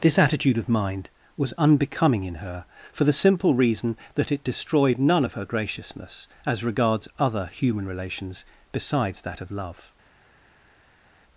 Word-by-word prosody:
This 165 -3 +5
attitude 140 -4 +4
of 115 - -3
mind 100 -5 -1 0.3
was 135 -4 -2
unbecoming 145 - +4
in 90 -2 -7
her 90 +1 -10 0.3
for - - 0
the 150 0 +4
simple 190 +2 +4
reason 120 -2 +1 0.2
that 145 0 -1
it 145 0 -1
destroyed 135 0 +2
none 145 +4 +4
of 125 - -1
her 100 - -7
graciousness 110 -2 -6 0.2
as - - -1
regards 115 -2 0
other 110 - 0
human 105 -2 -1
relations 95 0 -8 0.3
besides - - -1
that - - -9
of 95 - -12
love. 100 -4 -10
120 Hz, 150 wpm, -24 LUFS, 100-145 Hz, 0.3 s, This